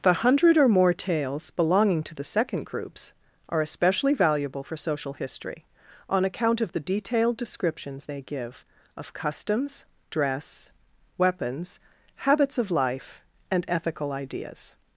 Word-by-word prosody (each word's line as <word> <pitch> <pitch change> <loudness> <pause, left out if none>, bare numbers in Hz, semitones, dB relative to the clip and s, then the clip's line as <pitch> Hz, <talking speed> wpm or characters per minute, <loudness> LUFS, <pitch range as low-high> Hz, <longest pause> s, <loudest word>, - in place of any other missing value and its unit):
The 180 - +7
hundred 280 - +6
or 285 -3 +8
more 185 -5 +6
tales 155 -4 -3
belonging 180 +1 +3
to 160 - -10
the 140 - -6
second 220 - -1
groups - - -8 0.4
are 160 -2 +1
especially 185 - +2
valuable 145 - +1
for 160 - -7
social 150 -3 -4
history 135 - -7 0.4
on 190 -1 +3
account 230 +4 +1
of 225 -7 -1
the - - -2
detailed 225 - 0
descriptions 160 - -5
they 145 -1 -8
give 130 -3 -8 0.3
of - - -11
customs, 220 - -3 0.2
dress, 140 -2 -3 0.5
weapons, 180 -3 -1 0.4
habits 280 0 +3
of 225 -5 0
life, 135 -5 -2 0.3
and 180 -2 +1
ethical 165 -4 -2
ideas. 135 -1 -8
175 Hz, 135 wpm, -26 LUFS, 145-220 Hz, 0.5 s, or